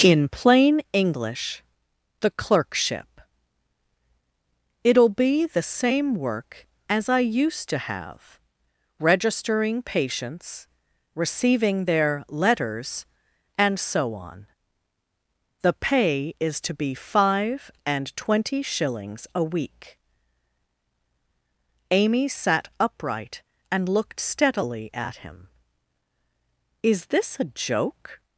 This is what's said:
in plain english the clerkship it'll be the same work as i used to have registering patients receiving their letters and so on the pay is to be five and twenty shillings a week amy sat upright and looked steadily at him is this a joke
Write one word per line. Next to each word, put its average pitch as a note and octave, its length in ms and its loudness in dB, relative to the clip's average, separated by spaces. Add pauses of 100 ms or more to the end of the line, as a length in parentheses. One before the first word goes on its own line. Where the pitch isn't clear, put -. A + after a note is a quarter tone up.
in D#3 260 6
plain C4+ 520 4 (120)
english C#3 680 -2 (600)
the G#3+ 100 2
clerkship - 880 -2 (1600)
it'll A#3 300 6
be C#4 320 2
the F3+ 160 -2
same C4+ 540 -2
work B2 500 -6 (240)
as G#3+ 180 0
i B3+ 120 2
used B3+ 500 -2
to D3+ 80 -2
have - 640 -10 (600)
registering A3 800 0
patients - 880 -6 (460)
receiving G3 720 0
their D3+ 440 2
letters D3 760 -2 (500)
and G3+ 200 2
so C3 380 -2
on F#2 320 -16 (1160)
the F3+ 100 4
pay D#3+ 680 0
is D#3+ 220 -4
to - 120 -8
be C#3 220 -4
five G3+ 720 0 (160)
and C#3 300 -4
twenty A3 480 -2
shillings A2 720 -6
a F3 80 0
week D#3+ 560 -6 (1900)
amy A3 380 2
sat - 400 -2 (100)
upright A#2+ 640 -4 (260)
and F#3 200 0
looked G#3 320 -2
steadily A#2+ 720 -2
at A#2+ 240 -8 (100)
him F2 220 -20 (1300)
is G#3+ 240 2
this - 340 -2
a D3 100 -2
joke - 680 -4 (160)